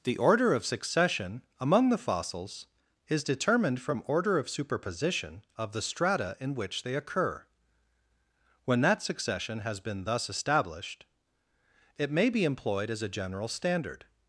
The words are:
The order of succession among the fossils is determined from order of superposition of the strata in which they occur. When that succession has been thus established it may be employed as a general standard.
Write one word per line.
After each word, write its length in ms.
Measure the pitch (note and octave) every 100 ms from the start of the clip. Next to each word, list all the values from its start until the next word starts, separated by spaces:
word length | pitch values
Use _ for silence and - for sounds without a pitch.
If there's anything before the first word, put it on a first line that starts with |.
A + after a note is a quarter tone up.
The 140 | - -
order 360 | C3 A3+ B3
of 120 | C3
succession 760 | - A#2 - E3 F3 - F#2 A#2 _ _
among 300 | C3 G3+ C4
the 80 | A3+
fossils 680 | - F2+ - F2+ G2 - - _ _ _ _
is 160 | D#3
determined 580 | D3 C3 - A#3+ F3 B2
from 220 | - B2 -
order 320 | D3+ F#3+ F3
of 100 | -
superposition 920 | - C#3+ A2 G2+ E2+ E3 F3+ D#2 F2+ _ -
of 160 | A2
the 80 | A2
strata 560 | - - F3 F#3+ F#2 -
in 160 | C3
which 280 | C3 F#2+ -
they 120 | B2
occur. 500 | C3+ - G3 C#3+ - _ _ _ _ _ _ _ _ _ _ _ _
When 160 | - B2
that 220 | D3+ G#3+
succession 560 | - E3+ - F#2 - A2
has 200 | G#2+ G2
been 260 | A2 G2
thus 260 | F#2 A#2 -
established 760 | F#2+ - D3+ G2 D#2+ - - - _ _ _ _ _ _ _ _ -
it 120 | C#3+
may 200 | D3+ A#3+
be 160 | A3+ D#3+
employed 440 | C3 A#2+ G2 G#2+
as 120 | G#2+
a 80 | G#2+
general 400 | G#2 F#2 F#2+ A2+
standard. 560 | - F3+ F3+ G#2+ C#2 - _